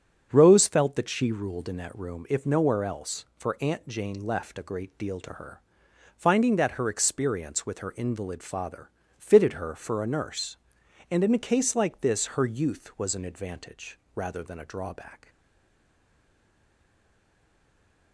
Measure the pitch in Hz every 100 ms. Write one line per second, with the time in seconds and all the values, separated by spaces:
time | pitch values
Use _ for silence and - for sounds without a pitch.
0 | _ _ _ 131 165 202 - 160 143 135
1 | - - 123 107 101 90 85 90 87 -
2 | 90 85 80 135 139 151 151 104 101 87
3 | - - - _ 117 - 143 165 - 110
4 | 101 98 104 110 - - 87 92 95 _
5 | 101 92 - - - - _ _ _ _
6 | - _ 170 208 247 196 135 - 117 -
7 | - - 135 98 78 69 - 95 95 -
8 | 120 110 95 85 - 95 87 - - _
9 | _ _ - 208 160 - 80 80 - 110
10 | 107 147 - - - - _ _ _ _
11 | - 175 196 240 - 247 254 233 190 -
12 | 135 107 - - 127 113 151 - - -
13 | 98 98 90 82 92 85 - - - -
14 | _ - 90 87 82 85 76 95 92 87
15 | - - - _ _ _ _ _ _ _
16 | _ _ _ _ _ _ _ _ _ _
17 | _ _ _ _ _ _ _ _ _ _
18 | _